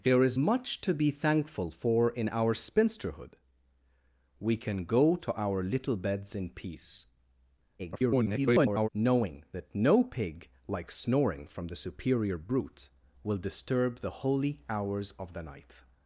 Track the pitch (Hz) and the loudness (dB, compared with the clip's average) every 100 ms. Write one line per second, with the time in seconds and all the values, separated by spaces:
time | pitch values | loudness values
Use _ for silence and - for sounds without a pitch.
0 | 131 127 131 120 160 254 - - - 151 | 4 4 4 4 2 0 -2 -4 -2 2
1 | 151 147 156 156 147 - 87 - 120 113 | 0 2 2 2 0 -4 -6 -2 2 4
2 | 117 123 107 117 113 113 - - 220 - | 4 2 -2 0 2 2 2 4 2 0
3 | 92 73 64 - _ _ _ _ _ _ | -8 -8 -16 -20 _ _ _ _ _ _
4 | _ _ _ _ 110 117 - 98 85 117 | _ _ _ _ -2 0 -2 -4 0 4
5 | 156 175 - 101 104 95 92 131 - 107 | 4 2 -2 -2 -2 0 0 -2 -2 -2
6 | 98 98 98 101 87 - 95 78 - - | -2 -2 -4 -6 -6 -8 -12 -10 -10 -10
7 | - _ _ _ _ _ _ _ 90 85 | -12 _ _ _ _ _ _ _ -10 -2
8 | 123 131 110 107 135 117 - 104 110 107 | 2 4 2 2 4 4 4 2 0 2
9 | 117 127 101 71 - 92 - 101 120 220 | 2 2 0 -4 -10 -10 -6 0 4 4
10 | 254 - 92 82 - _ - 95 85 - | 2 -4 -6 -6 -18 _ -6 -6 -4 -4
11 | - 135 127 71 73 - 87 87 92 - | 0 2 2 -2 -10 -10 -8 -6 -8 -4
12 | 123 127 104 87 85 127 - - - _ | 0 0 0 -2 -2 -2 -2 -12 -20 _
13 | _ _ 104 104 95 - - 127 123 117 | _ _ -4 -2 -2 -6 -2 0 0 -2
14 | 98 - 135 139 143 147 - 107 101 101 | -8 -4 -2 0 0 -4 -6 -4 -2 -2
15 | 101 - 90 85 80 71 - - _ _ | -4 -8 -10 -10 -10 -14 -20 -20 _ _